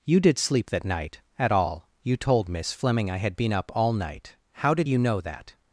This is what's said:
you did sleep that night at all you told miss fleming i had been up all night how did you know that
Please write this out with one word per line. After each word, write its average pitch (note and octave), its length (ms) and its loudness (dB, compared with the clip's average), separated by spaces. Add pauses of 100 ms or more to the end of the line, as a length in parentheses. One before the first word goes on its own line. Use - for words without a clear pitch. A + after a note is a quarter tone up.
you E3+ 140 4
did F3 200 6
sleep B2+ 320 0
that F2 120 -2
night E2+ 380 -6 (160)
at A#2+ 140 2
all E2+ 360 0 (160)
you B2 140 0
told A#2 320 0
miss E2+ 240 -6
fleming A#2 380 -2
i F#2 60 -4
had F#2+ 180 -4
been A2+ 180 -2
up F#2+ 220 -4
all A2+ 180 2
night E2+ 420 -6 (180)
how D3 200 0
did D#3+ 160 0
you C3 100 2
know A#2 240 2
that - 340 -12 (180)